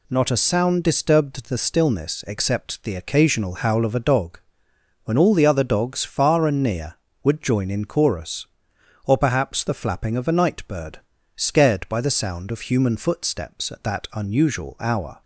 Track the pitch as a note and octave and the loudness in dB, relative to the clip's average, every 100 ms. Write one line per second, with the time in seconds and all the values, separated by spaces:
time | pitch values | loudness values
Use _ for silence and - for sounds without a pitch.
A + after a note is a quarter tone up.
0 | _ B2+ B2+ B2 - F3 F3+ F3+ E3 - | _ -2 0 0 0 0 2 2 0 -2
1 | - D3+ C#3+ - - B2+ - E3+ D#3+ G2 | 4 4 2 -10 -8 -6 -2 2 2 0
2 | D#2+ - - G2+ - A#2+ - - - F#2 | -4 -10 -10 -6 -2 -2 -4 -10 -8 -8
3 | - C#3+ D#3 - F#2+ F2 A#2 A2 A2+ A#2+ | 0 2 4 2 -4 -2 0 0 0 -2
4 | C3 B2+ E2+ - _ _ _ _ _ _ | 2 0 0 -12 _ _ _ _ _ _
5 | - A#2 G3 F#3+ D3 C3+ B2+ G#2+ B2 - | -2 4 6 6 4 4 2 0 0 -6
6 | - - C#3+ E3 D#3 C#3+ C3 F2+ D#2+ - | -8 0 2 4 2 2 0 -2 -8 -14
7 | _ _ C3+ D3+ - A2 F#2+ G2+ G#2 D3 | _ _ 0 0 0 0 0 -4 -2 2
8 | D3+ F2 D#2+ - - _ _ _ _ _ | 2 0 -8 -14 -14 _ _ _ _ _
9 | - C3+ C#3 B2+ C#3 - - - A2+ F2+ | 2 4 4 0 -2 -4 -6 -4 -4 -4
10 | A2+ A#2+ B2+ E3+ F3 - - F#2 D#2 - | -2 -2 0 2 0 -2 -10 -10 -10 -14
11 | _ _ _ - - - C#3 F#2+ - A2+ | _ _ _ -8 0 4 4 4 -2 -4
12 | C3+ - G2+ F2 G2 A2+ - B2+ C3 A2 | -2 -2 -4 -8 -8 -10 -2 0 0 0
13 | - E3+ - - D#2 _ - - A2+ G2+ | -4 -4 -6 -8 -10 _ -10 -6 -6 -6
14 | - G#2+ G2+ A2+ D#3 A2 C#2+ - A2+ A2+ | -8 -8 -2 0 0 0 -10 -6 -4 -4
15 | D2+ - | -4 -14